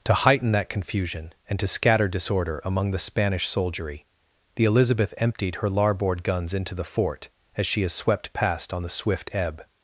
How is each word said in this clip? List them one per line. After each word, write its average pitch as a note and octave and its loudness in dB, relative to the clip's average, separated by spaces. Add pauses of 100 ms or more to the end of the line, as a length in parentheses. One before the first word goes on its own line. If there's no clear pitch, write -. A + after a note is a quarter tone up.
To G2+ 4
heighten B2+ 2
that G2+ 0
confusion, F2 -4 (140)
and G2 -4
to G2+ 0
scatter A2 4
disorder F2+ 0
among F#2+ 0
the F#2+ -2
Spanish G2 0
soldiery, E2+ -4 (480)
the A2+ 4
Elizabeth A2+ 4
emptied A2 -2
her G#2 -2
larboard G2 0
guns F2+ -2
into F#2+ -4
the F2 -4
fort E2 -2 (260)
as G#2 -2
she G#2 0
is F2+ 0
swept - 0
past F2+ -2
on F2+ -6
the E2+ -6
swift - -2
ebb. E2+ -4 (220)